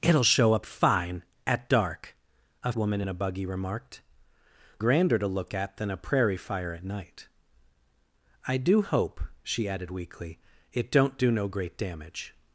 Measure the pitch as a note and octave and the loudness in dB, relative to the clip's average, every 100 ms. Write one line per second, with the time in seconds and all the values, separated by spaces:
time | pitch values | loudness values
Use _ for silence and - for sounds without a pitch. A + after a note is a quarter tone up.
0 | - D#3 A#2 - A2+ A2 - - D3 G2 | 4 4 4 4 4 4 -2 0 2 2
1 | F2 F2+ _ _ - A#2+ - A#2+ F#2 E2 | -2 -8 _ _ -4 -4 2 2 2 -6
2 | - _ _ _ _ _ A#2 A2+ G#2 G2+ | -16 _ _ _ _ _ -6 -2 0 0
3 | G2 F2+ G2 F#2 F#2+ F#2+ F#2 A2 _ - | -2 -4 -4 -4 -6 -4 -4 -6 _ -20
4 | _ _ _ _ _ _ - _ A2+ C#3+ | _ _ _ _ _ _ -20 _ 2 4
5 | F3+ A2 G2 F#2+ F#2 F#2+ G2 - G#2+ F#2 | 4 2 2 -2 -4 -4 -6 -4 -6 -6
6 | - C3+ A2+ F#2 - G2 F2+ E2+ F#2 G2+ | -2 2 2 0 -6 -6 -6 -8 -8 -8
7 | F2 - - _ _ _ _ _ _ _ | -10 -18 -20 _ _ _ _ _ _ _
8 | _ _ _ _ - C3 C3 G#3+ G3 B2+ | _ _ _ _ -4 0 4 2 2 0
9 | F2 - - - - - G2+ F#2+ F2 F#2 | 0 -4 -8 -8 -8 -4 -4 -4 -6 -8
10 | F2 - E2 E2 _ _ _ B2 A2 C#3 | -8 -10 -12 -12 _ _ _ -6 2 4
11 | C3+ - B2 A2+ G2+ F#2+ F2+ - G2 E2 | 4 2 2 2 0 -4 -6 -6 -6 -6
12 | D#2 - - _ _ | -12 -14 -14 _ _